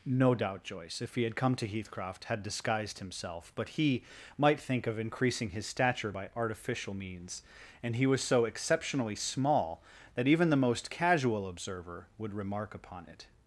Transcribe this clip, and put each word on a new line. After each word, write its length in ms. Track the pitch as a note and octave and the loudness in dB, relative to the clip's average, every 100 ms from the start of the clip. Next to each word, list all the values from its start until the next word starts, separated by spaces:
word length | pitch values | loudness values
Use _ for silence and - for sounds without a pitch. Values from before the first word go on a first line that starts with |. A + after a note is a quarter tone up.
No 280 | - B2+ B2+ | 0 6 6
doubt 280 | A#2 G2+ F#2+ | 6 0 -2
Joyce, 380 | - F#2 E2+ - | -10 -12 -10 -8
if 140 | A#2+ | -4
he 80 | - | 0
had 120 | A2+ | 0
come 200 | A2 C3 | 2 2
to 120 | B2+ A2 | 2 -2
Heathcroft, 580 | A2 G#2 - F#2 F#2+ | -4 -6 -8 -8 -10
had 180 | - A2+ | -6 -6
disguised 560 | G2+ - - A2 G#2+ - | -4 -4 0 0 -2 -8
himself, 520 | F#2+ - F2+ E2+ - | -10 -8 -8 -8 -10
but 140 | - A2 | -8 -6
he 340 | - D3+ B2 - - - - | 2 2 2 -4 -20 -16 2
might 220 | D3 D3+ | 4 4
think 280 | - B2+ A2+ | 0 -2 0
of 120 | A2 | -4
increasing 500 | A2+ - B2+ - A2 | -4 0 0 2 -4
his 140 | G#2+ | -6
stature 460 | G#2+ - B2+ B2 G#2+ | -8 2 2 2 -4
by 200 | G2 G2 A#2 | -6 -8 -4
artificial 560 | A2+ G#2+ - A#2+ - | -4 -2 -4 -4 -4
means, 500 | G2 F#2+ F2+ F2+ - - - - - | -6 -8 -10 -12 -12 -14 -20 -20 -8
and 120 | A#2+ | -4
he 120 | A2+ C3+ | 2 4
was 140 | C3 | 4
so 240 | - B2+ | 4 4
exceptionally 680 | A#2 - - D#3+ - C#3 A2 | 4 0 0 0 2 -2 -2
small 680 | G2+ - - C#3 C#3 E2 E2 - - - | -2 -4 0 4 4 2 -6 -16 -20 -8
that 120 | - B2 | 0 4
even 220 | D#3+ E3+ | 6 6
the 80 | C#3 | 6
most 340 | B2+ A#2+ - | 4 2 -4
casual 580 | - F3 F3 B2+ G#2+ F#2+ | 0 4 4 4 0 -4
observer 580 | F2 - F#2 F2 F2 F#2 - | -8 -8 -8 -10 -12 -14 -10
would 160 | G#2+ | -8
remark 400 | G2+ G2 G2+ G#2+ | -6 -4 -4 -6
upon 320 | - - F#2 D#2+ | -10 -14 -14 -14
it. 200 | - - _ | -20 -20 _